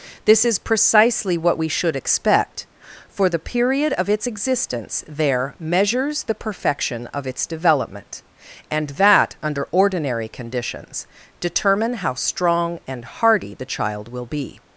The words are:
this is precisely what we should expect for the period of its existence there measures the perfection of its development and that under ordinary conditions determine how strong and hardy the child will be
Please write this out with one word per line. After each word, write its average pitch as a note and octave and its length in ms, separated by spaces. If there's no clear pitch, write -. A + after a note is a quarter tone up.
this A3 200
is A3+ 140
precisely G#3+ 760
what E3 200
we D#3+ 100
should D#3+ 280
expect - 720
for G3 220
the D#3+ 100
period C4+ 540
of F#3 160
its G#3+ 180
existence G#3+ 800
there C#3 500
measures G#3 680
the A3+ 100
perfection C#3+ 720
of C#3 180
its - 200
development D#3 760
and D3+ 200
that E3 520
under C#3+ 300
ordinary D#3 560
conditions - 760
determine G#3 540
how F3+ 200
strong E3+ 720
and B2+ 180
hardy F3+ 500
the C3 120
child G#2+ 420
will B2 180
be C#3 340